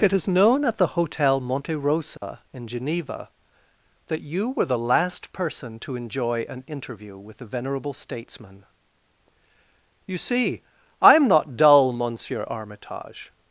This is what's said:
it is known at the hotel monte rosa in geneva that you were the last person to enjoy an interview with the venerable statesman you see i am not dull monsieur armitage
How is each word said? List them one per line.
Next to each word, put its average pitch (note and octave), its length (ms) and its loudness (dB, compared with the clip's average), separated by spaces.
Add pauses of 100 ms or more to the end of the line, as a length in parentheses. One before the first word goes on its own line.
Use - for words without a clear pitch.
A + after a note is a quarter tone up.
it F#3+ 120 4
is G3 140 0
known G#3+ 380 4
at A#3+ 140 -2
the - 180 2
hotel C#3+ 420 2
monte C3+ 360 -4
rosa D3 640 -4 (160)
in B2 100 -10
geneva A#2+ 640 -6 (800)
that D#3+ 160 -4
you F3+ 340 -4
were G#3+ 80 2
the B2+ 140 0
last C3+ 520 0
person C3+ 460 -6
to B2+ 180 -8
enjoy A#2+ 540 -2
an C3 160 -10
interview G#2+ 540 -10
with G#2 180 -16
the B2 80 -10
venerable C3 480 -4
statesman G#2 720 -12 (1400)
you F#3 100 -6
see A#3+ 440 -2 (420)
i A3 120 10
am D#4 120 4
not D3+ 300 4
dull C#3+ 360 8
monsieur A#2+ 540 -4
armitage - 840 -10 (180)